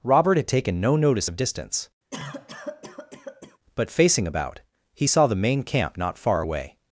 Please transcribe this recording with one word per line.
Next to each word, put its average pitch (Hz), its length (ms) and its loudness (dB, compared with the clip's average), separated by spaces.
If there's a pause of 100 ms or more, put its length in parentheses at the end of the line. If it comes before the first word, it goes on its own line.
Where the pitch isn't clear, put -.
Robert 165 340 6
had 127 100 0
taken 92 340 0
no 123 140 2
notice 143 340 2
of 87 80 -6
distance, - 540 -6 (1900)
but - 160 -2
facing 160 360 2
about, 73 340 -6 (320)
he 143 140 -2
saw 147 220 4
the 110 100 0
main 123 260 0
camp 104 340 -2
not 90 220 -4
far 95 220 0
away. 78 380 -4 (140)